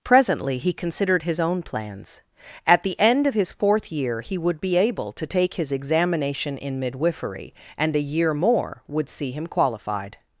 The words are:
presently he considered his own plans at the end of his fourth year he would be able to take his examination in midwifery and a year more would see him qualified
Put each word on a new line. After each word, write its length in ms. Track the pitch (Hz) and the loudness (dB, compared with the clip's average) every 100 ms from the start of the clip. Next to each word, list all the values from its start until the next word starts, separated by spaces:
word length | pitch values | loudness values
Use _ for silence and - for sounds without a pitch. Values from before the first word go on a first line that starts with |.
presently 540 | - 254 262 131 131 127 | 8 6 6 0 -2 0
he 160 | 156 | -2
considered 500 | 170 175 - 190 185 | -2 -4 -2 2 2
his 160 | 156 165 | 0 0
own 240 | 165 180 | 0 -2
plans 580 | - 113 107 101 101 - _ _ - - | -4 -6 -6 -10 -10 -12 _ _ -20 -4
at 180 | - 175 | 4 4
the 160 | 190 - | 4 2
end 280 | 214 262 285 | 4 4 2
of 60 | |
his 180 | 214 180 | 2 -2
fourth 400 | - 202 214 - | 0 2 2 0
year 300 | 156 127 113 | -4 -2 -2
he 160 | - 190 | -4 -2
would 220 | 165 160 | 0 0
be 160 | 190 | 0
able 360 | 175 220 190 104 | 2 2 0 -6
to 140 | - 151 | -6 -2
take 280 | 190 180 | 0 0
his 160 | - 139 | 0 -2
examination 880 | 139 139 160 175 170 143 139 147 139 | -2 0 2 2 0 0 -2 -4 -4
in 220 | 139 135 | -4 -2
midwifery 760 | 127 127 165 - 113 95 - - - - | -4 0 0 0 -6 -8 -12 -16 -18 -4
and 180 | 160 | 0
a 60 | 147 | 0
year 320 | 143 151 165 | 0 0 0
more 500 | 147 190 220 82 - - | 2 2 2 -2 -10 -6
would 220 | 151 143 | -4 -2
see 220 | - 139 | -4 -4
him 160 | 135 165 | -6 -4
qualified 680 | - 139 110 - 104 98 - _ _ | 0 0 0 -4 -4 -6 -14 _ _